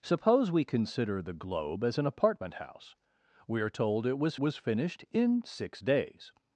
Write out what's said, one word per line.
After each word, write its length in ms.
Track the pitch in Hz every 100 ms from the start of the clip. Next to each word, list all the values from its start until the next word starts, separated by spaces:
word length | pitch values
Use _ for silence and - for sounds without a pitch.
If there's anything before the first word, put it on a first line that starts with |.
Suppose 480 | - 170 - 254 220
we 140 | 170
consider 560 | 147 120 107 - 110 98
the 120 | 87
Globe 500 | 85 92 85 76 85
as 160 | 120 135
an 80 | 143
Apartment 480 | - 214 208 92
House. 400 | - - - - _ _ _ _ _ -
We 140 | 113
are 80 | 107
told 360 | - 110 107
it 120 | 120 139
was 180 | 160 143
was 200 | 147 -
finished 480 | - 110 170 - -
in 320 | 226 240 240
six 360 | - - 101 -
days. 520 | 101 139 82 - - _ _